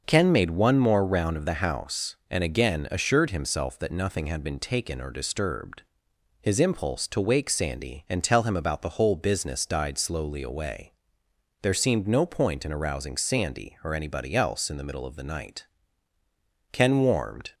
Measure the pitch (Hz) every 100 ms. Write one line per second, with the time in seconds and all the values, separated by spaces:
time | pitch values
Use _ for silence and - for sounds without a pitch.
0 | - 160 185 147 87 82 113 135 120 104
1 | 95 92 82 80 76 85 90 65 - -
2 | - - _ 92 85 80 117 78 73 90
3 | - 139 165 78 69 - 65 - 85 85
4 | 95 - 76 80 73 69 - 123 - 64
5 | 65 65 - - 98 62 50 - _ _
6 | _ _ _ _ - 101 180 - 71 62
7 | - - 98 135 - - 78 62 64 69
8 | _ 90 - 117 113 92 80 76 85 -
9 | 110 85 98 101 73 64 - 82 73 69
10 | - 82 76 73 64 69 76 53 - _
11 | _ _ _ _ _ _ 101 92 135 113
12 | 98 123 175 - 123 71 76 76 76 69
13 | 71 65 - 131 82 64 50 _ 80 78
14 | 76 73 65 107 85 - - 71 71 67
15 | 65 69 69 78 - - - _ _ _
16 | _ _ _ _ _ _ _ - 127 135
17 | 131 90 53 52 - _